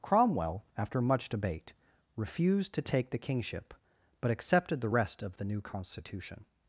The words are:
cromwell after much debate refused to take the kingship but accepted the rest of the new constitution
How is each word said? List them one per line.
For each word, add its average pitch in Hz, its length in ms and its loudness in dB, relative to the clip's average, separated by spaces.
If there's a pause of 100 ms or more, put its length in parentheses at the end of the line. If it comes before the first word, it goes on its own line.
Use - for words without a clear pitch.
cromwell 139 640 4 (120)
after 113 220 -2
much 127 300 2
debate 98 440 -4 (420)
refused 180 580 0
to - 80 -2
take 131 300 0
the 123 80 -4
kingship - 540 -4 (460)
but 120 120 2
accepted 170 500 2
the 113 80 -2
rest 113 340 0
of 95 160 -8
the 98 80 -6
new 104 160 -2
constitution - 840 -10 (220)